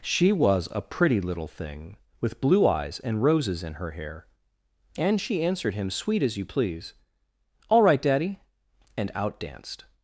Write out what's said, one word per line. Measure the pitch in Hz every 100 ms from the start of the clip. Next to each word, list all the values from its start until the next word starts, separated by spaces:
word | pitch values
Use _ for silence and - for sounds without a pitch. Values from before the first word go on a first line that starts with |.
"She | - - 185
was | 202 113 95 87
a | 104
pretty | - - 170 113
little | 87 85 78
thing, | - 76 73 82 104 _ _
with | 117 -
blue | 135 196
eyes | 123 78 73 -
and | 117 110
roses | 131 160 113 85
in | 85
her | 78 87
hair. | 78 76 80 _ _ _ _ _ _ _ -
And | 208 208
she | - 190
answered | 165 185 113
him | 98 95
sweet | - - 214
as | 131 104
you |
please, | 95 143 107 82 - _ _ _ _ _ _ _ _
'All | 233
right, | 202 143
Daddy,' | 143 139 175 196 _ _ _ _ _ -
and | 101
out | 98 104 -
danced. | 82 - - - - _